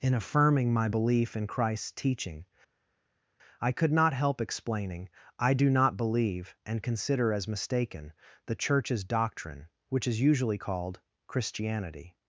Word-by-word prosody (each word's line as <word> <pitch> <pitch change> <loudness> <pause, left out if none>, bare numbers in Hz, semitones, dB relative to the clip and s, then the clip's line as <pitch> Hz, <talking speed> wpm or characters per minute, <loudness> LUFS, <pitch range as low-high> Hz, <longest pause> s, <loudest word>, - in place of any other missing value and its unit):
In 130 -1 +3
affirming 135 +2 +4
my 115 -1 +2
belief 115 +2 +1
in 105 -1 -2
Christ's 110 -1 -2
teaching, 95 - -3 1.1
I 125 +1 +1
could 160 +1 +2
not 160 -1 +5
help 140 -1 0
explaining 100 -6 -4 0.3
I 125 +2 +3
do 140 +1 +4
not 130 -6 +4
believe, 110 -6 -1
and 110 0 -4
consider 120 0 0
as 100 -2 -2
mistaken, 105 - -3 0.3
the 115 - -3
Church's 130 -7 0
doctrine, 90 -9 -3 0.2
which 130 -1 -1
is 115 0 0
usually 130 -7 +3
called 90 -2 -5 0.3
Christianity. 105 - -4
115 Hz, 135 wpm, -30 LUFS, 100-130 Hz, 1.1 s, not